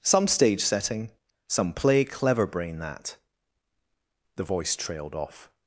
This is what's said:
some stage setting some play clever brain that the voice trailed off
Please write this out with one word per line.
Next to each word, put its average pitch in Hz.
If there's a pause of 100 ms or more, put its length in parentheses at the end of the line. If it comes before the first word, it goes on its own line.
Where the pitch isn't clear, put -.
some 196
stage 107
setting 110 (360)
some 90
play 135
clever 123
brain 85
that - (1160)
the 98
voice 87
trailed 76
off - (160)